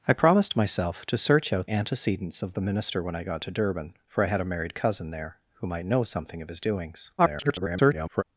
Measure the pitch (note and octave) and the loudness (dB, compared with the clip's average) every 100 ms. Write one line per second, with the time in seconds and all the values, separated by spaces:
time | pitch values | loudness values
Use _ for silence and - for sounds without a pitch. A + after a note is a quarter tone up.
0 | - B2+ D#3+ G3 F#3+ A#2 G#2 - F2 - | 2 4 6 6 4 2 2 2 0 -2
1 | - A#2 - D3 - F#2+ F#2 G#2+ G#2 - | -4 -2 4 4 4 -2 0 0 0 0
2 | - F#2+ F2+ - G2 G2 G2 G2+ - G2 | 0 -2 -2 -4 -4 -2 -2 0 -2 -4
3 | F2 E2+ F2 E2 - F#2 G#2 F2 D2+ - | -4 -6 -6 -6 -6 -2 -2 -2 -8 -14
4 | _ - F#2+ G2+ F#2 F2 E2 - A2+ G2+ | _ 0 2 0 -2 -4 -6 -2 -2 -2
5 | D#2+ D#2+ D#2 - _ _ F2+ E2+ F2+ B2+ | -6 -8 -10 -14 _ _ -6 -6 0 0
6 | A#2 - D#2+ E2 D#2+ E2 A2 G2 D#2+ F2 | 0 -2 -6 -12 -10 -6 -4 -4 -6 -10
7 | - - E3+ D3 C#3+ - F2+ F2+ C#3 E2 | -12 2 2 2 -4 -2 -4 4 4 4
8 | D#2 - - | -4 -4 -4